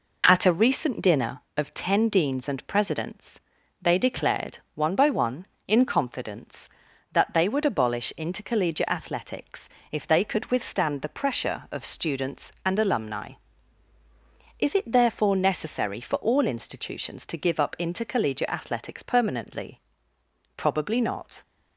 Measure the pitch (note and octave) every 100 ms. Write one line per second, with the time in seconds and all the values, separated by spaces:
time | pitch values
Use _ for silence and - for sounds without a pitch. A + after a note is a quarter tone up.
0 | _ _ - F3+ F#3 E3 A#3+ C4+ C#4+ A3+
1 | F#3 D3 A#2+ B2+ _ - D3 - F3+ G3+
2 | A3+ G3 C#3+ C3 C3+ C3+ - G3+ G3+ C#3+
3 | A2+ - - - _ _ _ _ F3 F3+
4 | G#3+ - C3+ A2 - - _ - D#3 G3
5 | D4 G3+ A#2 C3+ F#3+ _ - A3+ B3+ E3+
6 | B2 - A2+ G2+ - - - _ _ _
7 | _ F3 - E3+ F#3 C4+ D4 F3 B2 A#2+
8 | - - D#3+ - - A3+ F3 D#3 - E3+
9 | - C3+ - - - - - - - D3+
10 | - D#3+ G#3+ - - B3 - - D#3+ C#3+
11 | D3+ - C#4 - G#2 - - C3+ - -
12 | E3 C3+ C3+ - - - F#3 G3 G#3+ A#2+
13 | A2 G#2+ - C#3 _ _ _ _ _ _
14 | _ _ _ _ - _ C#4+ F#4+ - A#3+
15 | A#3+ - G3+ G3 F#3+ F#3 - - G#2 G#2
16 | - - A3 C4+ G#3+ A#2 - A#2+ - -
17 | - - - D#3 F3 D#3+ D3 - E3+ F3
18 | A#3 B3 D#3 C3+ - D#3+ - A#2 - -
19 | - B3 A3 B2 - - - B2 _ _
20 | _ _ _ _ _ - D3+ D3+ D3+ A#3+
21 | G3+ G2+ - - _ _ _